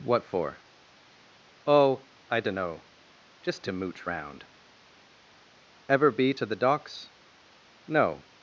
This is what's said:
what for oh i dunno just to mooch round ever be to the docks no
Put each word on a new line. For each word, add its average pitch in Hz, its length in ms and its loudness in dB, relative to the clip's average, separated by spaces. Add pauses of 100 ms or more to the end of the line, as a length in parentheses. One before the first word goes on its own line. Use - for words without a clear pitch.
what 120 220 0
for 78 380 -6 (1040)
oh 139 380 4 (260)
i 117 100 0
dunno 95 440 -6 (580)
just - 220 -8
to 101 80 -6
mooch 92 340 -8
round 73 400 -10 (1400)
ever 139 220 6
be 131 240 2
to 135 140 -4
the 104 100 -4
docks - 560 -2 (760)
no 98 380 0 (180)